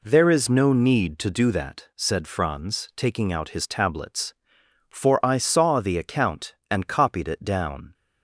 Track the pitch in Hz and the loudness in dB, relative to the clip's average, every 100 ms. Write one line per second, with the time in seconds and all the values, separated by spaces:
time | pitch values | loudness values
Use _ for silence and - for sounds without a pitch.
0 | 107 147 170 156 123 127 139 127 127 123 | 4 6 6 4 2 4 4 4 4 4
1 | 87 78 104 90 123 90 67 - - - | 0 -2 -4 0 0 0 -6 -14 -20 -6
2 | - 95 78 - 85 73 82 - - - | -2 -2 -4 -4 -4 -4 -8 -8 -10 -4
3 | 127 - 101 85 78 85 - - 95 76 | -4 -2 -4 -4 -6 -8 -8 -2 -2 -2
4 | - - - _ _ _ _ _ _ - | -10 -8 -10 _ _ _ _ _ _ -2
5 | 135 135 127 131 - 165 165 139 98 87 | 2 2 2 0 0 2 2 2 0 -4
6 | - 147 113 78 - _ _ 101 - - | -4 -2 -2 -4 -14 _ _ -4 -2 0
7 | 135 98 78 80 101 95 78 67 71 _ | 0 0 -6 -6 -4 -2 -2 -8 -16 _
8 | _ _ | _ _